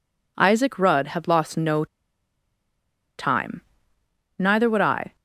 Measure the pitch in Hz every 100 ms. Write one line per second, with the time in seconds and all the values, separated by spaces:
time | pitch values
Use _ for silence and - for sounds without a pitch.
0 | _ _ _ - 185 220 269 - 190 147
1 | 143 175 160 170 156 - 160 151 156 _
2 | _ _ _ _ _ _ _ _ _ _
3 | _ - 143 120 - - _ _ _ _
4 | _ _ _ - 190 220 233 214 165 123
5 | - _